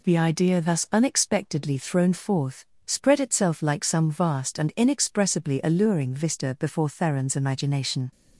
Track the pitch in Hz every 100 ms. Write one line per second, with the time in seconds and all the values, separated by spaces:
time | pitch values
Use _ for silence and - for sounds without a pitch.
0 | - 170 165 160 180 180 165 170 - 214
1 | 262 - - 202 - 156 143 135 - 180
2 | 180 175 - 190 135 - - _ - -
3 | 262 277 262 - 185 156 151 143 - 165
4 | 160 151 170 139 131 - 156 - 247 285
5 | - 208 196 175 151 135 165 170 214 180
6 | 131 131 160 - 135 131 156 - 147 -
7 | 165 139 135 139 135 135 143 143 127 139
8 | 127 _ _